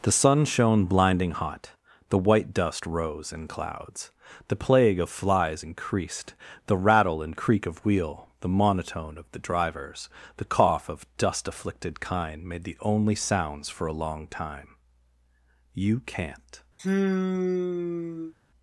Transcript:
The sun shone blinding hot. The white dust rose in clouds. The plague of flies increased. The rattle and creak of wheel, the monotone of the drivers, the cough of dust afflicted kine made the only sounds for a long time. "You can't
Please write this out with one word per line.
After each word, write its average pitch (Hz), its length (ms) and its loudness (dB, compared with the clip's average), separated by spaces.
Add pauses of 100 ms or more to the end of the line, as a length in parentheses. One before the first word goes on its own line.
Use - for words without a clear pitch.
The 107 80 4
sun 143 360 6
shone 110 400 4
blinding 92 480 4
hot. - 400 -8 (400)
The 98 80 4
white 104 340 4
dust 87 320 -2
rose 80 480 -4
in 80 140 -10
clouds. - 640 -10 (360)
The - 80 -2
plague 120 440 4
of 85 100 0
flies 87 560 0
increased. - 720 -6 (320)
The 101 100 4
rattle 92 460 4
and 80 140 -8
creak 107 280 2
of 85 200 -8
wheel, 90 460 0 (100)
the 90 80 -4
monotone 92 680 0
of 82 140 -18
the - 80 -14
drivers, 80 720 -4 (260)
the - 160 -8
cough 87 380 4
of - 180 -12 (100)
dust - 300 -2
afflicted - 540 -10
kine 85 460 -6
made 85 180 -10
the 87 160 -10
only 107 340 2
sounds 76 540 -2
for - 180 -6
a 78 140 -4
long 78 260 -6
time. 73 480 -12 (1000)
"You 104 280 0
can't - 640 -10 (2000)